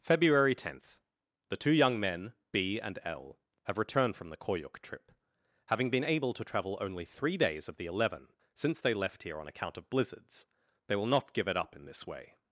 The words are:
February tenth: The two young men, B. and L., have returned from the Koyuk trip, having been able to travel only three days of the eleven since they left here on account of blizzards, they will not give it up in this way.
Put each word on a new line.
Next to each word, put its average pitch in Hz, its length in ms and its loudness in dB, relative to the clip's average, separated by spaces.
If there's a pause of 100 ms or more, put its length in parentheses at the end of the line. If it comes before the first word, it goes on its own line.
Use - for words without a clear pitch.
February 147 540 6
tenth: - 420 -12 (520)
The 98 60 -2
two - 140 2
young 135 300 6
men, 95 340 -2 (180)
B. 98 300 0
and 98 220 -8
L., 69 340 -8 (280)
have 98 120 -4
returned 113 380 0
from 87 140 -14
the 78 60 -10
Koyuk 85 440 -6
trip, - 320 -16 (560)
having 120 240 0
been 127 120 2
able 143 300 -2
to 110 120 -8
travel 95 360 -2
only 92 240 -4
three 156 320 -4
days 82 320 0
of 80 80 -12
the 87 100 -8
eleven 85 420 -2 (260)
since 151 260 -2
they 120 140 0
left 95 300 -4
here 80 140 -8
on 76 80 -10
account 85 300 -8
of 85 140 -14
blizzards, - 560 -2 (420)
they 101 80 0
will 101 100 0
not 131 280 0
give 98 140 0
it 90 100 0
up - 180 -4
in 71 120 -18
this 69 200 -16
way. 69 300 -12 (160)